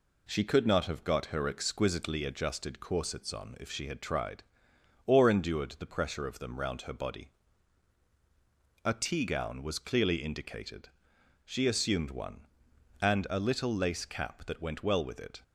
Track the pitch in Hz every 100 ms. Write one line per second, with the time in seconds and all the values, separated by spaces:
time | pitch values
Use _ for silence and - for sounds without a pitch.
0 | _ _ - - 104 139 117 95 85 78
1 | - 78 - 80 71 69 - - 104 85
2 | - 78 71 67 78 - 76 - - 87
3 | - - - 52 50 - - - 71 -
4 | - 78 52 50 _ _ _ _ _ _
5 | - 131 123 101 85 80 67 - 85 -
6 | 78 - 69 - 65 64 67 64 - 64
7 | 65 - - _ _ _ _ _ _ _
8 | _ _ _ _ _ _ _ _ 107 113
9 | - 170 104 71 58 64 71 76 - 127
10 | 95 85 76 73 - 57 53 53 - _
11 | _ _ _ _ - - 131 110 - 95
12 | 71 64 50 - - _ _ _ _ -
13 | 101 101 90 98 104 131 127 104 90 85
14 | - - 69 - - - 80 76 101 95
15 | 67 57 - - _